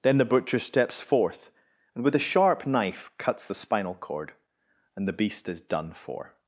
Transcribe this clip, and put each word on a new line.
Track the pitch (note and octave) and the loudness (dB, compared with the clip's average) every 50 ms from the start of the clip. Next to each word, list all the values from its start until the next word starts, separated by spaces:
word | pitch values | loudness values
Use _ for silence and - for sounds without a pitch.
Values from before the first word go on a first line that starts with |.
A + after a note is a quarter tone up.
Then | - C3 C3+ | 4 4 4
the | C3+ B2+ | 4 4
butcher | A#2 B2 B2+ - - - A#2+ | 4 4 2 4 2 -2 -2
steps | - - - C3+ A#2+ - - - | -2 0 2 2 2 2 -2 -12
forth | - - D3 B2+ G2+ E2+ - - - - _ _ _ _ _ _ _ _ _ | -2 2 2 2 2 0 -2 -8 -20 -20 _ _ _ _ _ _ _ _ _
and | A#2+ A#2+ | -2 0
with | C#3 C3+ | 2 2
a | C#3+ - - | 2 0 2
sharp | - F#3 F#3+ F#3+ E3 - - | 2 4 4 4 2 0 -2
knife | C3+ C3+ B2 G#2 F#2 - - - - _ | 0 0 2 0 0 -4 -8 -18 -20 _
cuts | - - - A#2 - - | -4 -4 -4 -4 -4 -8
the | - G2+ | -8 -6
spinal | - - _ A2+ G#2 G2 F2+ F2+ | -8 -2 _ 0 0 0 -4 -8
cord, | F#2 - - D2 D2+ D#2 - - _ _ _ _ _ _ _ _ _ _ _ _ | -10 -10 -8 -8 -8 -8 -10 -14 _ _ _ _ _ _ _ _ _ _ _ _
and | F#2+ G2 | -4 -4
the | F#2+ F2 | -4 -2
beast | G2 G#2+ G2+ - - - F#2+ | 0 -2 -2 -2 -6 -8 -10
is | F2 E2 | -10 -10
done | _ _ F2+ D#2 D#2+ E2 | _ _ -4 -4 -4 -6
for. | - - - - B1+ - - - _ _ _ | -14 -16 -14 -12 -12 -12 -12 -14 _ _ _